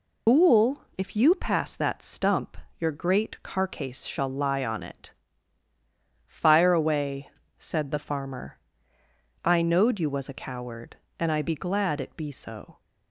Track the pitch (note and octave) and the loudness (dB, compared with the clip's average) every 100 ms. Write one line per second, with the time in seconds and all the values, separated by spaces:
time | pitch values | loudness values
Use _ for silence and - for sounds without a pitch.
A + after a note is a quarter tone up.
0 | _ _ A3 C#4 F4+ A3+ A#3 C#4+ _ - | _ _ 4 6 6 6 4 0 _ -8
1 | G3 G#3 C4 F4+ - F3+ - - D3 - | -6 2 4 4 0 -2 -2 -2 -2 -2
2 | - - F#3+ E3+ B2 - - _ E3 D3+ | -10 -2 0 0 -2 -12 -16 _ -4 -2
3 | E3+ G3 A3 - - G3 F#3+ - C3+ B2+ | 0 0 0 -10 -8 -4 -4 -4 -8 -8
4 | - - C3+ C3+ C#3 C#3 B2 A2 - - | -8 -4 -4 -2 -2 -2 -2 -6 -8 -14
5 | - _ _ _ _ _ _ _ _ _ | -20 _ _ _ _ _ _ _ _ _
6 | _ _ _ - D#3+ D#3 F3+ F3 D#3 D3 | _ _ _ 0 4 6 6 4 2 0
7 | C#3+ C#3 C#3 _ _ _ - D#3+ C#3+ D3+ | -2 -6 -12 _ _ _ -6 -4 -2 -6
8 | - C#3+ C3+ B2+ C3+ - _ _ _ _ | -4 -6 -4 -8 -10 -16 _ _ _ _
9 | _ _ _ _ E3+ E3+ E3+ E3+ A3+ G3+ | _ _ _ _ 0 2 4 4 4 2
10 | D3+ C#3 C#3 C3+ - B2 B2 A#2 B2 - | -2 -2 -6 -10 -10 -8 -8 -10 -12 -18
11 | _ - E3 D#3 D3 D#3 F3 G3+ G3 C#3+ | _ -4 0 0 -2 -4 -2 0 0 -2
12 | C3 - D3+ - - G#2+ - - _ _ | -6 -6 -8 -6 -10 -10 -12 -20 _ _
13 | _ | _